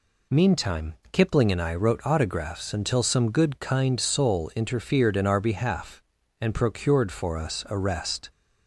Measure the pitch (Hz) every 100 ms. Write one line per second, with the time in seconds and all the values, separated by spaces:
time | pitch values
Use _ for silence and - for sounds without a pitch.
0 | _ _ _ 135 190 175 - 80 78 -
1 | _ - 185 151 110 87 82 85 110 -
2 | 127 156 107 87 80 92 - 104 101 123
3 | 117 131 113 110 160 135 - 131 131 123
4 | - - 135 92 80 - 113 120 - 139
5 | 117 98 98 101 113 95 123 85 - -
6 | _ _ _ _ 113 - 120 - 143 143
7 | 104 - 90 80 80 - - 101 95 90
8 | - - - _ _ _